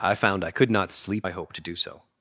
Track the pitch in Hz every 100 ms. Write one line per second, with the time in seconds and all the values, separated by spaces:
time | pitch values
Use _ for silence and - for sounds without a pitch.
0 | 92 107 107 98 82 - 127 110 92 -
1 | - 110 95 90 78 - 85 85 - -
2 | _ _